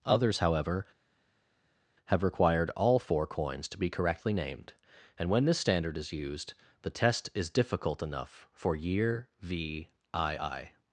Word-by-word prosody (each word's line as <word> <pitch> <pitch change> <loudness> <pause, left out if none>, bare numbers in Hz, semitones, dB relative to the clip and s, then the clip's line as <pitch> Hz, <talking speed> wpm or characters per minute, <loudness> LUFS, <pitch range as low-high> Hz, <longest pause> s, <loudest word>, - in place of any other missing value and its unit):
Others, 110 -1 +4
however, 85 +2 +1 1.2
have - - +2
required 85 -1 +4
all 125 +2 +5
four 75 -10 0
coins 75 +1 -4
to - - -11
be 90 -3 0
correctly 85 +3 0
named, 70 -10 -5 0.5
and 85 - -1
when 120 +7 +5
this 170 +1 +4
standard 85 - +1
is 75 - -7
used 75 -2 -6 0.3
the - - -4
test 120 0 +2
is 95 -6 -2
difficult 85 - 0
enough 70 -5 -8
for - - -1
year 110 +9 0
V 80 -3 -5 0.2
I - - 0
I. - - -6
85 Hz, 150 wpm, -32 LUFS, 80-105 Hz, 1.2 s, all